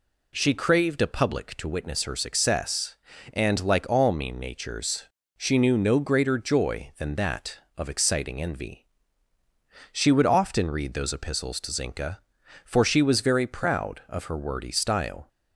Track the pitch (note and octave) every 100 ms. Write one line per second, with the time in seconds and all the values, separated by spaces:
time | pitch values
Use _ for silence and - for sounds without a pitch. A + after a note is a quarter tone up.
0 | _ _ _ - C#3+ - - E3+ E3+ D3
1 | - - C3 B1 - - D#2+ F2 - D2+
2 | - - - - - E2 - - - -
3 | _ - - - G#2+ G2+ F#2+ F#2 - B2
4 | C3 E2 C2 B1 B1+ B1 B1+ A1+ - -
5 | - _ _ _ - C3+ B2 A#2+ G2+ C3
6 | C#3+ C3+ C3+ B2+ - D3 D#2+ A1 - -
7 | D2+ D2 G2 A#1 - - _ - C#2 -
8 | - D2+ C2+ C2 E2+ C#2 A#1+ - _ _
9 | _ _ _ _ _ _ _ - - -
10 | D3 C#3 - F3+ F#3+ - E2+ D2 C#2 C2+
11 | C#2+ - - - B1+ C2 - C#2 B1 -
12 | D2 G2 _ _ _ - - B2 A2+ D3+
13 | C#3 A#2 C3 B2+ B2 - F3 B2 G#2 -
14 | - F2 - D#2+ C#2+ C2 B1 - - G#2
15 | B1 G1+ - _ _